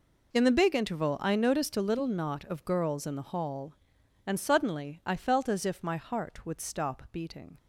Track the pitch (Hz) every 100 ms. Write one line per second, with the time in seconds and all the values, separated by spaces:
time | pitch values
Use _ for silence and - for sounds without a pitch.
0 | _ _ _ 240 254 247 381 262 220 165
1 | 156 143 196 208 233 269 285 220 196 233
2 | 269 185 156 143 - 165 - 180 165 143
3 | 151 139 131 180 156 139 139 _ _ _
4 | _ _ - 196 - 302 254 151 143 156
5 | - 185 - 262 269 196 196 180 170 165
6 | - 233 175 - - 160 - - 147 -
7 | - 170 165 - 82 -